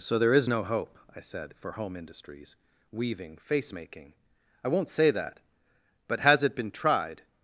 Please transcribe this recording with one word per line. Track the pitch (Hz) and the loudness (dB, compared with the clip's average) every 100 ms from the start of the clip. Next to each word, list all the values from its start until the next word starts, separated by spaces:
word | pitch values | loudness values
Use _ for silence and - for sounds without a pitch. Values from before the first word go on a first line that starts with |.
So | - 117 | 0 2
there | 113 | 6
is | 139 123 | 6 4
no | 117 | -2
hope," | 98 113 - - - | 0 -4 -4 -14 -20
I | 87 | -18
said,' | - 92 76 - | -12 -12 -12 -12
for | 95 | -12
home | 98 104 90 | -8 -8 -10
industries, | 80 76 - 73 71 - _ _ _ | -14 -16 -18 -18 -20 -20 _ _ _
weaving, | 110 120 95 82 78 | -6 -6 -6 -10 -16
face | - 147 - | -4 -4 -4
making."" | 87 80 - 71 _ _ _ _ _ | -14 -14 -18 -20 _ _ _ _ _
I | 127 | -2
won't | 175 151 | -2 -2
say | - 156 | 2 4
that''" | 101 80 - _ _ _ _ _ _ - | 2 -6 -12 _ _ _ _ _ _ -6
But | 113 | 2
has | 143 147 | 6 6
it | 139 - | 4 0
been | 107 | -6
tried | - 160 120 80 78 _ _ | -2 0 2 -2 -12 _ _